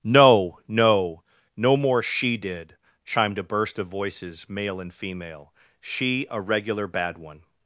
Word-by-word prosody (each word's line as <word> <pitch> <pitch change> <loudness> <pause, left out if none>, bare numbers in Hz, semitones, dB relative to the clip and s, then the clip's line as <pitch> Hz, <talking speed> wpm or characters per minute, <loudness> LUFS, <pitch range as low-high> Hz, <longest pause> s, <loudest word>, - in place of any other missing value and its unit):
"No, 110 -7 +7
no! 105 -7 +3 0.3
no 130 +5 +4
more 130 -4 +2
she 120 +1 0
did," 90 -6 -10 0.3
chimed 105 -3 0
a 105 - -4
burst 105 +4 -3
of 95 - -5
voices, 90 -3 -8
male 100 -1 -5
and 90 -1 -12
female. 85 -6 -11 0.3
"She 130 +1 -2
a 110 - -6
regular 105 +1 -2
bad 85 -1 -4
one!" 75 -1 -19
100 Hz, 150 wpm, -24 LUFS, 90-110 Hz, 0.3 s, No